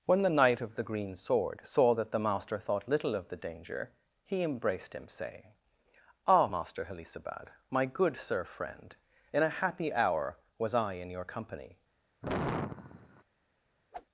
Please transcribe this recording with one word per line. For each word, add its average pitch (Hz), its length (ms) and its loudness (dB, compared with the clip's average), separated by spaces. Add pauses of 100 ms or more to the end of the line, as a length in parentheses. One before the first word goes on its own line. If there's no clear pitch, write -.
When 190 160 6
the 190 80 4
Knight 131 300 6
of 110 140 -8
the 120 80 -2
Green 104 320 -4
Sword 104 480 0
saw 123 300 4
that 110 180 0
the 113 80 0
master 107 380 0
thought 101 320 -4
little 147 240 0
of 95 160 -4
the 92 60 -6
danger, 82 560 -8 (340)
he 190 160 -2
embraced 117 520 -2
him 67 140 -10
saying. - 460 -10 (720)
Ah 175 200 8
Master 90 400 -4
Helisabad, - 640 -10 (200)
my 131 160 2
good 135 300 0
sir 95 300 -4
friend, - 500 -10 (380)
in 147 100 4
a 160 60 2
happy 170 440 -2
hour 85 460 2 (180)
was 113 160 0
I 110 200 2
in 90 180 -8
your 90 140 -6
company. 92 540 -10 (2250)